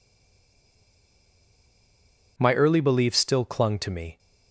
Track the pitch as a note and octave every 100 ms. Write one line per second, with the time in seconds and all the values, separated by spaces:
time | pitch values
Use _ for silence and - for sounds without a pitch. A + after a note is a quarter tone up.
0 | _ _ _ _ _ _ _ _ _ _
1 | _ _ _ _ _ _ _ _ _ _
2 | _ _ _ _ B2+ B2+ D3+ E3 C#3 B2+
3 | A#2+ - - C3+ A#2 - A2+ G#2 - F2
4 | E2 - _ _ _